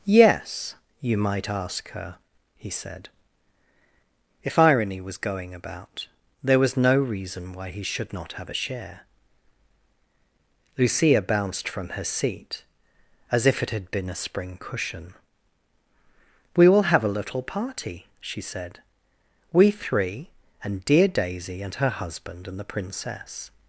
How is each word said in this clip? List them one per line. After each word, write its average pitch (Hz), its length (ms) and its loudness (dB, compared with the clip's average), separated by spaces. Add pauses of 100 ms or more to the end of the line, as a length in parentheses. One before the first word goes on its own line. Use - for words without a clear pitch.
"Yes, 202 720 4 (240)
you 117 180 0
might 101 320 -2
ask 98 400 -6
her," 92 280 -10 (400)
he 101 140 -12
said. - 380 -12 (1300)
If - 140 0
irony 117 420 4
was 92 180 -10
going 92 360 -6
about, 90 540 -12 (360)
there 131 160 4
was 131 160 2
no 127 220 4
reason 95 560 -4
why 92 160 -10
he 95 140 -10
should - 280 -6
not 87 220 -10
have 87 160 -10
a 87 60 -12
share. 95 480 -8 (1800)
Lucia 131 440 4
bounced 101 460 -2
from 90 220 -8
her 95 160 -8
seat, - 580 -6 (680)
as 120 160 2
if 135 160 4
it - 100 -4
had 101 200 -8
been 92 180 -4
a 87 60 -8
spring 92 420 -8
cushion. 87 560 -10 (1400)
"We 175 140 10
will 202 140 6
have 160 200 4
a 101 140 0
little 127 240 -6
party," 196 680 -8 (120)
she - 180 -8
said. 90 400 -10 (720)
"We 190 180 8
three, 110 600 -2 (340)
and 101 220 -6
dear 170 240 6
Daisy 90 520 -4
and 98 140 -8
her 131 140 2
husband 90 580 -8
and 95 100 -8
the 101 120 -10
Princess. - 800 -10 (180)